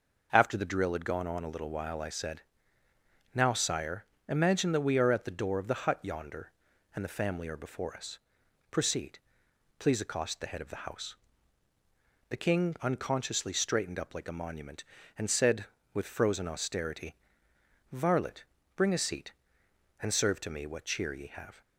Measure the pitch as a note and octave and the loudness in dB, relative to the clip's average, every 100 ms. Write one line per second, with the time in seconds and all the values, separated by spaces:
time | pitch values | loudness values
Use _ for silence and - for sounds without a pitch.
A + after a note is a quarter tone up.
0 | _ _ _ A2 - G#2 F#2+ F#2+ F#2 E2+ | _ _ _ 6 8 2 0 2 2 0
1 | F2 F2+ F2 E2+ E2 D#2+ D2+ D#2 D#2 D#2+ | -2 -2 -2 -4 -4 -6 -6 -4 -4 -4
2 | D#2 - D#2+ D#2 _ _ _ _ _ _ | -6 -6 -6 -8 _ _ _ _ _ _
3 | _ _ _ B2 B2+ A2+ - D#2+ D#2 F2+ | _ _ _ 2 2 4 0 0 -2 -6
4 | _ _ - D3 E3+ F#3+ F3+ D#3 C#3 C3 | _ _ -2 2 4 4 2 2 4 6
5 | B2 A#2+ - F2 G2 F#2+ G2 B2 - - | 6 4 -2 -4 0 0 0 0 0 -2
6 | F#2+ D#2 D2 D2+ - _ _ _ _ - | -4 -6 -8 -12 -14 _ _ _ _ -8
7 | F#2+ - G#2 F2 E2 D2+ - - F2 - | -6 -2 -2 -2 -6 -8 -12 -8 -8 -8
8 | - - _ _ _ _ _ - - A#2 | -14 -16 _ _ _ _ _ 0 0 -2
9 | - - _ _ _ _ _ _ D3+ A#2+ | -6 -16 _ _ _ _ _ _ 2 2
10 | - E2+ D#2+ - - E2 D2 - - - | 0 -4 -4 -6 -8 -10 -10 -10 -10 -10
11 | - - _ _ _ _ _ _ _ _ | -12 -14 _ _ _ _ _ _ _ _
12 | _ _ _ - - E3+ F3 D#3+ B2+ B2+ | _ _ _ -2 2 4 2 0 -2 -2
13 | - C3 - A2+ G2+ - - A2+ F#2 F2 | 0 -2 0 -4 -2 -4 0 0 0 -6
14 | E2 E2+ E2 E2+ E2+ D#2+ C#2+ D2+ - - | -6 -8 -6 -6 -6 -8 -12 -14 -18 -20
15 | - - G#2+ - B2 A2 - _ _ G#2 | -18 -6 0 6 6 6 -2 _ _ -4
16 | - - A2 F#2+ F2 D2+ - F#2+ D#2+ D#2 | -4 2 4 4 -2 -4 -4 -4 -4 -6
17 | D#2+ _ _ _ _ _ _ _ _ C3 | -10 _ _ _ _ _ _ _ _ 0
18 | E3 E3+ D#2+ - - _ _ - G3 F3 | 4 4 2 -8 -20 _ _ 2 4 4
19 | - C#2 - _ _ _ _ _ _ _ | 0 -4 -10 _ _ _ _ _ _ _
20 | G#2+ - G#2+ F#2+ - D2+ D2 D#2+ - - | 0 2 2 2 -4 -6 -6 -8 -6 -4
21 | E2 C#2 C#2+ - F2 - _ | -2 -4 -10 -12 -16 -20 _